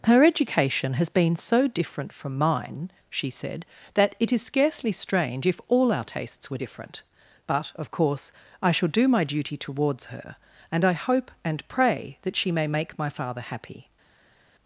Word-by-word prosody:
"Her 240 +4 +9
education 270 - +3
has 165 +5 +1
been 170 -2 +3
so 235 +10 +3
different 170 - -4
from 135 -2 -8
mine," 160 +3 -1 0.2
she 135 - -2
said, 160 +5 -7 0.3
"that 200 0 +4
it 230 +2 +2
is 235 - +3
scarcely 270 -2 +1
strange 160 -9 -1
if 185 -2 +1
all 250 0 +5
our - - 0
tastes - - -8
were - - -5
different. - - -9 0.4
But, - - -1
of - - -9
course, 145 -5 0 0.3
I 180 - +4
shall 170 +1 +2
do 230 +10 +4
my 235 -9 +5
duty 145 0 -3
towards 145 -2 -2
her, - - -14 0.3
and 165 +3 +2
I 185 - +6
hope 255 +10 0
and 155 -4 -4
pray 240 - +1
that 185 -1 -5
she 185 - +2
may 160 -2 0
make 150 +1 -3
my 150 -1 -2
father 125 -3 -6
happy." 120 - -12
170 Hz, 175 wpm, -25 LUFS, 145-230 Hz, 0.4 s, Her